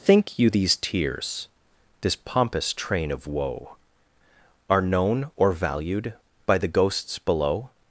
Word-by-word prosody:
Think 200 - +6
you 120 -1 +7
these 100 -4 +4
tears, - - -3 0.5
this - - +1
pompous 125 -2 0
train 80 -3 -2
of 70 0 -7
woe, 75 -1 -6 0.9
Are 95 0 +5
known 95 +9 +1
or 100 - +4
valued 90 - -3 0.3
by - - +6
the - - -2
ghosts 95 0 0
below? 80 - -1
95 Hz, 130 wpm, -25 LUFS, 80-115 Hz, 0.9 s, you